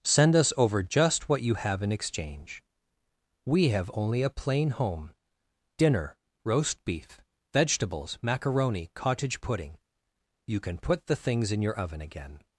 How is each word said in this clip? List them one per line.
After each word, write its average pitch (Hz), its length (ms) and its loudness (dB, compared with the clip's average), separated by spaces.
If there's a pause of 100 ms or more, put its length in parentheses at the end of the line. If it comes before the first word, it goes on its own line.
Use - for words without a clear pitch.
"Send 156 320 6
us 160 220 6
over 107 240 4
just 156 480 2
what 139 120 2
you 117 140 2
have 98 280 -2
in 101 80 0
exchange. 78 720 -8 (840)
We 160 240 4
have 98 240 -2
only 110 280 0
a 135 80 0
plain 139 420 -2
home 85 400 -4 (640)
dinner, 120 400 2 (260)
roast 131 400 0
beef, - 380 -8 (320)
vegetables, 95 680 -2
macaroni, 127 720 -2
cottage 131 460 -4
pudding, 80 380 -6 (680)
you 104 140 -2
can 87 180 -6
put - 300 -2
the 151 80 2
things 117 380 -2
in 104 80 0
your 104 140 0
oven 78 260 -6
again. 73 380 -14 (180)